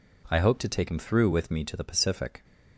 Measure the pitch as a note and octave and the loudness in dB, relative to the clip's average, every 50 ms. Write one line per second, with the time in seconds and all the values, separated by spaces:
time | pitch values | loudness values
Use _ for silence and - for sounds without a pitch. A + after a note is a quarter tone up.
0 | _ _ _ _ - - E2 E2 F2 A2 C3 - - G2 - - F2+ - F2 D2+ | _ _ _ _ -6 -2 0 4 4 4 2 2 -2 -4 -2 -2 -2 -2 -4 -6
1 | - - A2 A#2 A#2 G2 E2 E2+ - - E2 D#2 D2+ - - F#2 - - - - | -4 0 2 4 4 4 2 0 0 0 -4 -4 -4 -6 -6 -8 -8 -4 -2 0
2 | - F#2+ F2+ - C2+ - _ - _ - _ _ _ - - | 0 0 0 -2 -6 -8 _ -14 _ -20 _ _ _ -20 -20